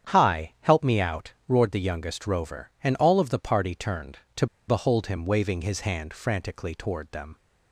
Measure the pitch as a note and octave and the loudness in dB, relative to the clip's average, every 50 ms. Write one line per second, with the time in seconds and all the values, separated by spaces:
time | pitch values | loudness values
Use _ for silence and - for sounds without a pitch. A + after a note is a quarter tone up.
0 | _ - - F#3+ D3+ G2+ E2+ D#2+ D#2+ - _ _ - - D#3 D#3 - C3 A#2 G#2 | _ 4 6 6 6 6 4 0 -6 -10 _ _ 4 4 4 6 6 2 2 2
1 | F#2 E2+ D#2+ D#2+ - - _ _ _ - B2+ B2 A#2+ G2+ F2+ G2+ F2+ F#2+ F2 E2 | 2 0 -2 -6 -8 -14 _ _ _ 2 4 4 4 4 0 -2 -2 -2 -2 -2
2 | E2+ E2 - - - G#2 F#2+ F2 E2 - C#2+ B1 B1+ - _ _ - C#3 C3 - | -6 -6 -8 -6 -2 -2 -2 -2 -2 -4 -10 -14 -14 -16 _ _ -2 -2 0 4
3 | D3+ E3 F#3 G3 E3+ A#2+ - A2+ - - B2 G#2 F#2 F#2 F2 _ - - F#2+ E2 | 4 4 4 4 2 0 -2 -4 0 0 0 0 2 -2 -4 _ -4 -4 -4 -4
4 | C#2+ C2+ C2+ - _ _ _ - C#3+ A#2+ _ _ _ - A#2+ G2+ - C3+ B2 A2 | -8 -12 -16 -20 _ _ _ -2 -2 -2 _ _ _ -2 -2 0 2 0 0 0
5 | - - G2 E2+ E2 F2+ G#2 G#2+ G2+ G#2 F#2+ F2 D#2+ G#2 G2 - - G#2 F#2 D#2+ | 0 -2 -6 -4 0 0 0 2 2 0 -2 -2 -2 -4 -4 -4 -4 -4 -4 -4
6 | D2+ D#2 - - - B2 A2 F#2 - - - - - F2 D#2+ - - A2 F2+ D#2 | -6 -10 -14 -6 -4 -2 -2 -2 -4 -8 -10 -8 -8 -8 -8 -6 -6 -6 -6 -6
7 | D2+ - - D2+ C#2+ D#2 D#2 _ _ _ _ _ _ _ | -8 -10 -10 -12 -12 -12 -16 _ _ _ _ _ _ _